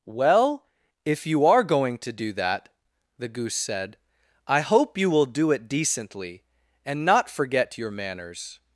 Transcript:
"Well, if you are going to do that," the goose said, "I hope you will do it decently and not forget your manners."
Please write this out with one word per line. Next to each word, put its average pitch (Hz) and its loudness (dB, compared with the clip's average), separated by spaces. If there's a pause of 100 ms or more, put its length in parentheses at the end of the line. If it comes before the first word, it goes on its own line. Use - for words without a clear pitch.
"Well, 185 2 (380)
if 151 -2
you 151 2
are 220 6
going 139 0
to 120 -10
do 107 -6
that," 95 -2 (480)
the 123 -8
goose 113 -6
said, 98 -6 (500)
"I 143 2
hope 220 2
you 190 2
will 156 4
do 143 0
it 117 0
decently 104 -6 (420)
and 147 -4
not 220 4
forget 127 -2
your 113 -6
manners." 92 -12 (140)